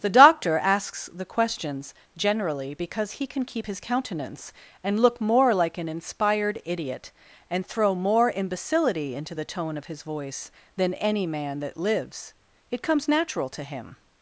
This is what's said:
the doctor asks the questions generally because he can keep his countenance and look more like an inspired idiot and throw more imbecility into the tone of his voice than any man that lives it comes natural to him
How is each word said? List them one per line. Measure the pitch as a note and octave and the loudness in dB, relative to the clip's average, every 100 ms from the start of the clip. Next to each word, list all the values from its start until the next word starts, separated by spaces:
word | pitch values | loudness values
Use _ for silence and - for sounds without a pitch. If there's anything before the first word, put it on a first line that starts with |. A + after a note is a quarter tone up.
the | G#3 | 6
doctor | A3 D4 D#4+ F3+ D#3+ | 10 10 8 0 2
asks | F#3+ G3+ - - - | 2 0 -2 -12 -14
the | F3 | -10
questions | F#3 - A3+ - D3+ C#3 C#3 - _ - | -6 -2 -2 -2 -6 -6 -10 -20 _ -2
generally | G#3 A3 F#3 C#3+ C3+ | 0 0 -2 -2 -6
because | C#3+ F3 - G#3+ | -6 -6 -4 -4
he | - C4+ | -4 -6
can | C4+ | -4
keep | B3 A3+ | -4 -6
his | G#3+ F#3+ | -6 -8
countenance | - B3 - D#3+ B2+ C3+ - - - - | -2 -2 -2 -6 -6 -10 -16 -20 -20 -6
and | G3 G3+ | -2 4
look | A#3 A#3+ | 4 4
more | G#3+ A#3+ C4 | 2 4 6
like | G3 E3+ - | 4 2 0
an | E3 | -6
inspired | D#3+ - - G#3 G#3+ G#3 G#3 | -6 -10 -2 0 2 0 -4
idiot | - E3+ C#3 B2 - _ - - _ | -6 -4 -4 -6 -10 _ -20 -20 _
and | F#3 | -4
throw | F3+ - G#3 | -4 2 2
more | F#3 G3 A3 A#3+ | 2 2 4 4
imbecility | - F#3+ F3+ - D#4+ D4+ E3 C#3+ | 0 -4 -4 0 2 2 0 -2
into | B2+ D#3 | -4 -6
the | D#3 | -8
tone | D3+ F#3+ D#3+ D3+ | -6 -4 -4 -6
of | C#3+ | -8
his | D3+ | -12
voice | D#3 D3+ C#3 - - - _ - | -6 -6 -6 -10 -14 -20 _ -2
than | F#3 | 0
any | F#3 G#3+ G#3+ F3 | 2 0 0 0
man | D3+ C#3+ C#3+ | -2 -4 -4
that | C#3+ - | -6 -4
lives | F#3 G#3 C3 - - _ _ _ _ | 0 0 -2 -12 -18 _ _ _ _
it | B3 | -6
comes | - D4+ D4 | 0 0 2
natural | D4+ E4 - C3 | 0 0 -2 -4
to | - | -6
him | C#3 C#3 A2 - _ _ | -8 -8 -10 -18 _ _